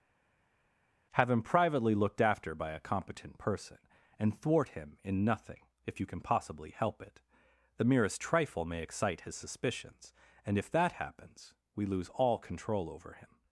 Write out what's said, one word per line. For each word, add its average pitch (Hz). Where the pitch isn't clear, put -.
Have 123
him 117
privately 143
looked 104
after 104
by 80
a 78
competent -
person, -
and 107
thwart 156
him 73
in 98
nothing, 107
if -
you 98
can 85
possibly 80
help 107
it. -
The 110
merest 120
trifle 143
may 85
excite -
his -
suspicions; -
and 101
if 98
that 170
happens, -
we 104
lose 95
all 120
control 90
over -
him." -